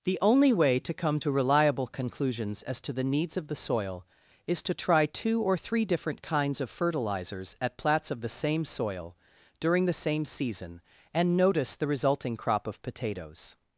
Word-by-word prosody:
The 185 0 0
only 260 +7 +7
way 145 - +4
to 165 - -4
come 150 -2 0
to 150 -1 -1
reliable 140 0 +4
conclusions 120 -4 -4
as 130 -2 -6
to 140 - -3
the 130 +1 -2
needs 150 +6 -1
of 160 -5 -4
the 150 - -3
soil 95 -9 -3 0.4
is 175 -2 -1
to 180 - 0
try 160 -3 +4
two 225 +9 -1
or 190 -2 +2
three 225 +5 -1
different 165 -5 -2
kinds 145 -3 -1
of 130 - -4
fertilizers 100 - -3
at 125 0 -3
plats 155 +1 +1
of 140 -6 -5
the 115 - -4
same 150 +7 -1
soil, 90 - -5 0.4
during 175 +3 +3
the 175 - +2
same 155 -1 -1
season, 95 - -6 0.3
and 175 +2 +3
notice 185 -8 +3
the 150 - -2
resulting 135 -4 0
crop 105 0 -1
of 110 - -8
potatoes. 105 - -8
145 Hz, 185 wpm, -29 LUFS, 120-165 Hz, 0.4 s, only